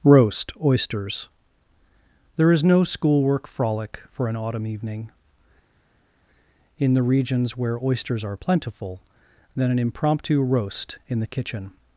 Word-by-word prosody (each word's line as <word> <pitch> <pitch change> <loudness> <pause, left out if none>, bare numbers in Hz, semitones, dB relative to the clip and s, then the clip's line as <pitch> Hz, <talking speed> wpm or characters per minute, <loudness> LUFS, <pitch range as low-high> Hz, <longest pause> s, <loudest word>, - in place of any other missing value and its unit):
ROAST 135 -7 +7
OYSTERS. 110 -6 0 1.1
There 160 +1 +5
is 165 -3 +4
no 180 +1 +6
schoolwork 145 -4 +1
frolic 110 -1 -4
for 125 - -3
an 115 - -3
Autumn 110 0 -5
evening, 110 0 -8 1.7
in 135 -2 +3
the 130 - +4
regions 125 -1 +1
where 120 0 -3
oysters 125 -3 -2
are 100 -1 -6
plentiful, 105 - -3 0.6
than 130 -1 +1
an 125 - +2
impromptu 150 +4 0
"roast" 125 -7 -2
in 120 -3 -2
the 110 - -4
kitchen. 115 -7 -7
125 Hz, 125 wpm, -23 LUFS, 110-140 Hz, 1.7 s, ROAST